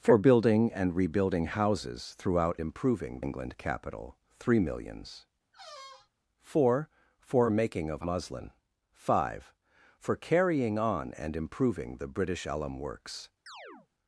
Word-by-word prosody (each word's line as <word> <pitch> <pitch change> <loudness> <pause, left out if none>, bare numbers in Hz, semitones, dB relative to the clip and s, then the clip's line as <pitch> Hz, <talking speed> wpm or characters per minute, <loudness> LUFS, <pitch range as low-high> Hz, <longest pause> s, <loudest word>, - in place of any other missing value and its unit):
For 235 - +9
building 115 -4 +6
and 90 -3 -1
rebuilding 95 -1 +1
houses 80 -12 -2
throughout 85 -1 0
improving 80 - -2
England 65 -1 -7
Capital, - - -7
three 120 -2 +2
millions. 75 - -5 1.1
Four. 140 0 +2 0.3
For 120 -3 +3
making 105 -7 0
of 75 0 -7
muslin. 85 0 -6 0.4
Five. - - -1 0.4
For - - -2
carrying 160 -11 +2
on 95 - -1
and 80 +1 -7
improving 80 - -2
the 70 - -9
British 90 +4 -3
alum 70 -2 -5
works. 75 - -10
90 Hz, 110 wpm, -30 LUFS, 75-115 Hz, 1.1 s, For